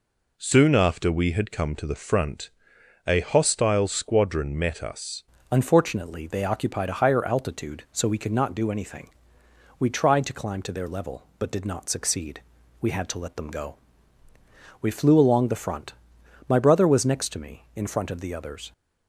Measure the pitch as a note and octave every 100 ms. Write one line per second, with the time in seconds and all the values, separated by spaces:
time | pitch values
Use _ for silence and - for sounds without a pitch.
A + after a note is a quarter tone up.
0 | _ _ _ _ - C3 D3+ B2 F2+ -
1 | F2 E2 F2 E2+ G#2 - D#2 D2+ D2+ D2
2 | - G#2 D2 - - _ _ _ _ _
3 | - F2+ - D3 D#3 - A2+ G#2 G2+ -
4 | - A2 G2 D#2+ C#2+ D2 E2+ D#2+ G#1 -
5 | - - _ _ _ B2+ C3 E3 D#3+ G#2+
6 | E2+ E2 D#2+ G2 G2 A2 A2 - F#2 F2+
7 | C3 C3 - B2+ - - D2+ D2+ - -
8 | A2+ G#2+ G#2 A2+ C3+ F#2+ A2 G#2 F#2 -
9 | - _ _ _ _ _ - _ B2+ -
10 | D3 C#3 C3+ - G#2+ F#2+ F#2 F2+ F2 F#2
11 | D#2+ B1+ _ _ A#2+ G2+ G2 - - F#2
12 | - - D#2 C#2+ _ _ _ _ A2+ F#2
13 | F2+ F2 F2 - D#2 D#2 D2 - _ _
14 | _ _ - - _ - - - A2 -
15 | C#3+ D#3 C3 A#2+ B2 A2+ - D2+ - -
16 | _ - - - - B2+ C#3 E3 F3+ C3+
17 | B2+ C3+ - E2 D2+ F2 _ - G#2 A2
18 | F#2+ F2+ F#2 E2+ D2 C#2 - _ _ _